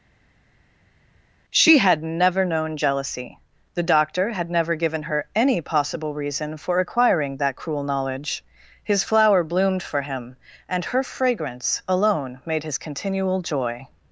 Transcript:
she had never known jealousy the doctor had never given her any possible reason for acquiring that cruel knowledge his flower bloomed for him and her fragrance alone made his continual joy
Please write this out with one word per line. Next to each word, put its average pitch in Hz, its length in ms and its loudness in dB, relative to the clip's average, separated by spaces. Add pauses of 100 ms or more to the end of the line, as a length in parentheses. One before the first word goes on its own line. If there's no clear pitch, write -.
(1500)
she - 280 6
had 175 260 4
never 175 400 2
known 160 320 0
jealousy 139 640 -2 (340)
the 170 140 -2
doctor 170 440 2
had 175 180 -4
never 165 260 0
given 156 280 -2
her 151 300 -4
any 226 280 2
possible 151 520 -2
reason 147 440 -4
for 180 240 0
acquiring 175 560 2
that 139 180 0
cruel 147 280 -4
knowledge 135 600 -4 (400)
his 202 220 0
flower 214 400 4
bloomed 185 360 2
for 143 200 -4
him 127 340 -8 (320)
and 180 160 -2
her 262 200 -2
fragrance 165 840 -2
alone 180 580 0
made 160 180 -2
his 151 140 -6
continual 190 640 -2
joy 127 460 -2 (240)